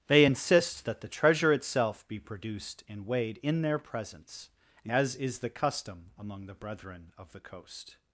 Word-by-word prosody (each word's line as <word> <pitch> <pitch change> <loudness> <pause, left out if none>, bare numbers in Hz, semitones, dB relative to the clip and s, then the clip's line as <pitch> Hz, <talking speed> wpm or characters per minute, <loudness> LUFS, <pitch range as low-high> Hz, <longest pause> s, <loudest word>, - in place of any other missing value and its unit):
They 145 +1 +9
insist 170 +5 +3
that - - -6
the - - -12
treasure 155 0 +4
itself 125 -6 -1
be 110 - -9
produced 105 0 -11
and 105 -2 -13
weighed 120 -2 -3
in 155 +3 -1
their 150 -1 0
presence, 115 -7 -12 0.4
as 130 +2 +1
is 130 -2 -6
the 120 -1 -6
custom 100 - -5
among 100 -2 -13
the 100 - -16
Brethren 95 -4 -14
of 90 -4 -21
the - - -18
Coast." - - -16
115 Hz, 170 wpm, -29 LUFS, 100-145 Hz, 0.4 s, They